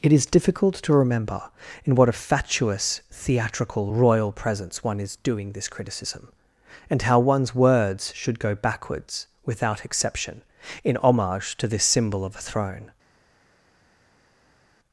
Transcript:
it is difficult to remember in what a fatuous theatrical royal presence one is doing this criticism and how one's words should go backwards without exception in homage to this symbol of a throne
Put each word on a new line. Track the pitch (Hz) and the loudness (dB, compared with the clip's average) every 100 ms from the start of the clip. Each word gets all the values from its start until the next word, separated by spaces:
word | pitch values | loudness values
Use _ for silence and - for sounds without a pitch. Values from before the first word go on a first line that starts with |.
it | 147 | 6
is | 147 | 4
difficult | - 175 - 170 196 | 6 4 4 2 0
to | 185 - | 0 2
remember | 143 127 120 107 98 - _ - - | 4 4 0 -2 -8 -10 _ -20 -8
in | - | 0
what | 127 120 | 6 4
a | - | 4
fatuous | - 139 - - 117 98 - - _ | -2 -2 0 -2 -2 -2 -4 -6 _
theatrical | - - 123 110 - 120 117 101 | -8 -2 0 -2 -4 -4 -4 -2
royal | 110 123 110 104 | 4 4 4 0
presence | - 117 104 87 - | -4 -4 -4 -6 -6
one | 117 101 | -4 -4
is | 98 - | -8 -4
doing | - 110 101 | -4 -4 -6
this | 101 - | -10 -10
criticism | - 107 - 107 - - _ _ _ _ - - | -10 -10 -10 -12 -12 -20 _ _ _ _ -20 -4
and | 135 | -2
how | 107 123 | 4 4
one's | 127 139 123 | 6 2 0
words | 123 127 127 101 92 - | 4 4 6 2 -4 -10
should | - - 113 | -6 -6 -2
go | 107 | -4
backwards | 104 113 - - 76 - - - _ | -2 -4 -4 -8 -10 -8 -12 -14 _
without | - 110 117 104 | -8 -4 -4 -4
exception | - - - - - 85 _ _ - - | -6 -4 -4 -6 -10 -12 _ _ -18 -6
in | - 120 | -2 4
homage | 127 123 95 95 - - | 4 4 2 -2 -8 -6
to | 113 | -4
this | 107 | -2
symbol | - 131 110 98 | 0 2 0 -4
of | 95 - | -6 -10
a | |
throne | - 110 98 95 104 _ _ _ _ _ _ _ _ _ _ _ _ _ _ _ _ _ _ _ _ | -8 -6 -6 -8 -18 _ _ _ _ _ _ _ _ _ _ _ _ _ _ _ _ _ _ _ _